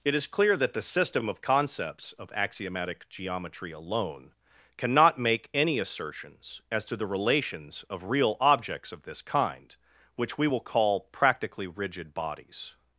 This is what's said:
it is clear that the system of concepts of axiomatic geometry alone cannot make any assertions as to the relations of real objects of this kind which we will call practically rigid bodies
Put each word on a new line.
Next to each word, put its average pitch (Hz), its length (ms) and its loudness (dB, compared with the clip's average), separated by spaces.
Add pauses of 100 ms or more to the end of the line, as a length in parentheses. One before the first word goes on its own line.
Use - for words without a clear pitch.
it 143 120 2
is 147 100 0
clear 202 320 4
that 131 160 2
the 110 80 -2
system 127 480 0
of 95 120 -6
concepts 135 720 0
of 101 200 -14
axiomatic 92 720 -4
geometry 90 640 -8
alone 80 600 -4 (440)
cannot 143 440 4
make 117 340 2
any 147 240 2
assertions - 960 -8
as 107 140 0
to 117 120 -4
the 104 80 -2
relations 98 840 -2
of 90 180 -8
real 117 340 2
objects 127 520 2
of 82 120 -14
this - 180 -10
kind 85 540 -2 (400)
which 120 240 -4
we 147 80 4
will 131 160 2
call 104 380 2 (120)
practically 113 540 2
rigid 87 480 -6
bodies - 600 -8 (240)